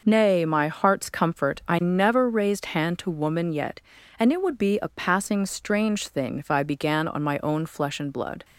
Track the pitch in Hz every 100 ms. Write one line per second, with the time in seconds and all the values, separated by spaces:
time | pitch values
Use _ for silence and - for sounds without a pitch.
0 | 214 220 208 180 160 156 151 - 196 196
1 | - - 170 - 139 - - 170 175 185
2 | 202 247 247 226 202 202 - 165 165 175
3 | - 156 151 165 170 151 - - _ -
4 | - - 233 349 381 254 202 208 165 -
5 | - 185 - 202 196 - - 208 214 208
6 | - 143 131 147 - 143 143 143 151 156
7 | 160 - 147 143 151 151 160 - 143 -
8 | 143 127 - - -